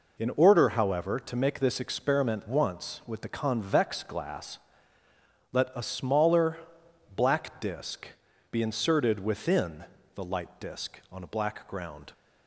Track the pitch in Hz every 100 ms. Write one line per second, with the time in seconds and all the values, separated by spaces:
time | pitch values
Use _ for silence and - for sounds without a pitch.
0 | _ - 113 - 180 190 127 117 101 90
1 | 95 120 - 123 135 - 131 - 123 -
2 | - 143 127 107 104 135 117 87 - -
3 | - 110 107 - 143 120 98 139 196 -
4 | - 85 73 73 - - _ _ _ _
5 | _ _ _ _ _ 123 131 127 - -
6 | 131 143 165 170 160 160 - - - _
7 | _ 98 127 151 - - 104 80 - -
8 | - - _ _ _ 117 113 - - 160
9 | 123 101 101 104 - 185 87 76 - -
10 | _ - 90 92 85 - 92 80 - -
11 | _ 92 90 110 104 - - 98 85 76
12 | 73 - _ _